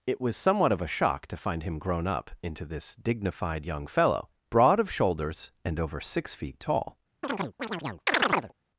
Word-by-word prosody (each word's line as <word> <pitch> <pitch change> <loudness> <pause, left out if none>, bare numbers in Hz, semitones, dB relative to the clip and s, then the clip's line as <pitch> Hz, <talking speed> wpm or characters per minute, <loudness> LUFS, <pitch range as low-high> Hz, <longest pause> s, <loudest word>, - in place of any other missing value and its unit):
It 130 - 0
was 125 -3 0
somewhat 190 - +5
of 95 -4 +1
a 90 - -3
shock - - 0
to - - -9
find 80 -2 -4
him 80 -2 -5
grown 85 +2 -2
up 95 -5 -3
into 85 -3 -7
this - - -7
dignified 90 -8 -3
young 75 -4 -5
fellow, - - +2 0.2
broad 120 - +7
of 225 -4 +1
shoulders 80 -4 -1
and 85 -2 -3
over 80 -3 -3
six - - -1
feet 65 - -9
tall. - - -2
85 Hz, 165 wpm, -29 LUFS, 80-115 Hz, 0.2 s, broad